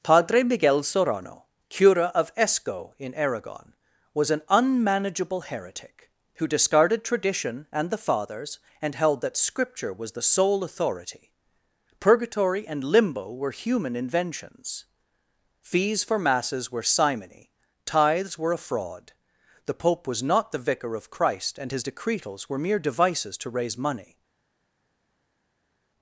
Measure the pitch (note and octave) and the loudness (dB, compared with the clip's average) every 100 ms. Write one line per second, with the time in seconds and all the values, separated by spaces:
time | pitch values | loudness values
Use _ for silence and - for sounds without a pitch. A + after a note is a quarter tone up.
0 | - E3 E3+ A#3 B3 A#3 D3+ C#3+ C#3+ G3 | 6 4 6 0 2 2 4 4 0 0
1 | E3 G#2 F2+ - _ _ _ - G3 F3+ | 0 -2 -8 -18 _ _ _ 6 6 6
2 | F3 F3 D#3 - G#3+ - - F#2 E2 _ | 2 0 0 0 0 0 -4 -8 -12 _
3 | C3 C#3+ C#3+ A2+ - G#1 - _ _ _ | -10 -4 -2 -2 -8 -16 -20 _ _ _
4 | _ D3 D3+ D#3 - G3+ C4 B3+ G#3+ G3 | _ -2 0 0 4 4 4 2 2 0
5 | G3 E3+ F3 F#3 - B2 F2+ - - _ | -2 -4 -4 -4 -6 -10 -10 -14 -18 _
6 | _ _ _ - D#3 D3 - D#3 E3 A3 | _ _ _ -6 -2 2 4 6 6 2
7 | - A#3+ F#3+ F#3 C3 A#2+ D3+ D3+ E3+ G#3 | 0 -2 -2 -2 -6 -8 -6 -4 -4 -4
8 | - A#2 G2+ A2 D3 - _ _ D3+ C#3 | 0 0 -2 -10 -10 -14 _ _ -6 2
9 | D#3 C#3 C3 - - - B3+ - A2+ F#2+ | 2 2 -2 0 -2 -2 -4 -4 -8 -6
10 | A2+ - - - G3 G3 F3+ - D3+ F2+ | -10 -2 2 4 2 2 -4 -4 -4 -4
11 | F2+ - _ _ _ _ _ _ _ _ | -10 -18 _ _ _ _ _ _ _ _
12 | F#3+ A3+ A#3 G#3 F#3+ F#3+ G#3+ D3 C3+ G#3 | 6 6 4 0 0 0 -4 -6 4 4
13 | G#3 A#2 F#2+ B2+ C#3 - A3+ B3 C#3+ A#2+ | 4 -4 -8 -4 -4 -4 -2 -2 -2 -4
14 | B2+ E3+ F3+ D3 - - - - - _ | -2 -2 -2 -8 -14 -14 -12 -12 -12 _
15 | _ _ _ _ _ _ - F3+ G3+ G#3 | _ _ _ _ _ _ -2 -2 0 -2
16 | - A3 D#3 B2+ - C3+ A#2 A#2+ - - | -2 0 2 2 0 -6 -6 -4 0 2
17 | D3+ B2 F#2 - - _ _ _ - D#3 | 2 0 -10 -20 -20 _ _ _ -2 2
18 | D3+ E3 G3 - D#3+ E3+ - A#2+ F2+ F2 | 4 2 -4 -4 -2 -2 -2 -4 -4 -12
19 | - _ _ _ _ _ - - E3+ E3+ | -18 _ _ _ _ _ -8 0 0 0
20 | - A2+ C3+ G3 - C#3+ B2 C3 A#2+ A2 | -4 -4 0 0 0 -4 -2 -2 -4 -6
21 | - - D#3+ F#2+ - - C3 C3 C3 - | -8 0 0 0 -8 -8 -6 -4 -6 -6
22 | - A3 G#2 G2 - C3+ E3+ G#3 D3 B2+ | -4 -4 -6 -12 -8 -4 -2 0 -2 2
23 | F3+ E3+ G#2 - C3 A#2+ A#2+ G#2+ D3 B2 | 2 2 -8 -8 -6 -4 -4 -4 -4 -4
24 | - _ _ _ _ _ _ _ _ _ | -12 _ _ _ _ _ _ _ _ _
25 | _ _ _ _ _ _ _ _ _ _ | _ _ _ _ _ _ _ _ _ _